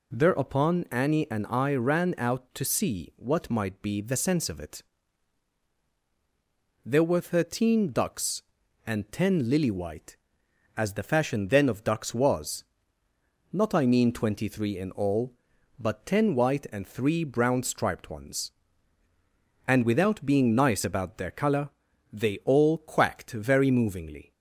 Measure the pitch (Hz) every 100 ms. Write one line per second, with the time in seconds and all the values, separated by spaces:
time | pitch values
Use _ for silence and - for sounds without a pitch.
0 | _ 113 160 - 131 135 151 175 - 123
1 | 139 156 - 110 101 120 139 139 117 156
2 | 180 - 120 131 _ - 135 - 190 95
3 | 76 _ 110 165 - 117 98 98 104 104
4 | 107 127 - 180 - 80 73 - _ _
5 | _ _ _ _ _ _ _ _ _ _
6 | _ _ _ _ _ _ _ _ - 143
7 | 165 175 - 175 165 - 226 226 190 120
8 | 95 - - - _ _ _ _ - 110
9 | 101 - 185 180 117 151 131 92 85 80
10 | - _ _ _ _ _ _ - 107 101
11 | - 156 151 113 95 139 143 104 - 110
12 | - 117 139 90 76 - _ _ _ _
13 | _ _ _ _ _ 170 214 180 127 123
14 | 120 120 110 104 104 - 104 92 95 -
15 | 101 107 127 _ _ _ _ - 113 -
16 | - 202 220 127 123 143 - 104 92 -
17 | 135 165 156 117 120 127 123 - 107 87
18 | - 76 67 - - _ _ _ _ _
19 | _ _ _ _ _ _ - 127 117 120
20 | 202 208 139 143 127 110 139 101 101 95
21 | 90 - 90 - 143 143 143 _ _ _
22 | _ 107 110 98 - 139 151 160 - -
23 | 113 - - 113 110 135 135 123 110 90
24 | 78 73 - _